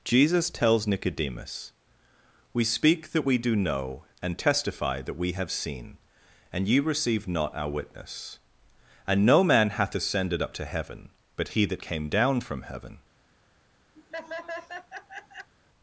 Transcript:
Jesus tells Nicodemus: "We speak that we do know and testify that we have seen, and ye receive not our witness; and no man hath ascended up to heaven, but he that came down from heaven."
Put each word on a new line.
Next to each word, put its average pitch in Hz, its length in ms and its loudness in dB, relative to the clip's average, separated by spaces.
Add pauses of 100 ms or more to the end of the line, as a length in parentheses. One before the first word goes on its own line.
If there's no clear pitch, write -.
Jesus 156 460 4
tells 113 380 4
Nicodemus: 76 840 -4 (800)
"We 120 100 2
speak 156 480 2
that 139 160 0
we 131 120 4
do 120 160 2
know 69 520 0 (180)
and 90 160 -2
testify 76 640 0
that 69 160 -6
we 90 160 0
have 92 180 -4
seen, 62 460 -8 (560)
and 95 160 0
ye 123 100 6
receive 143 480 0
not 82 260 0
our 76 160 -4
witness; - 720 -8 (680)
and 98 160 4
no 143 180 8
man 117 280 4
hath 104 220 -2
ascended 92 480 -2
up - 140 -4
to 78 120 -6
heaven, 76 440 -8 (260)
but - 140 -4
he 107 160 2
that 92 160 -4
came 76 300 -4
down 120 320 2
from 67 220 -8
heaven." 58 360 -14 (2750)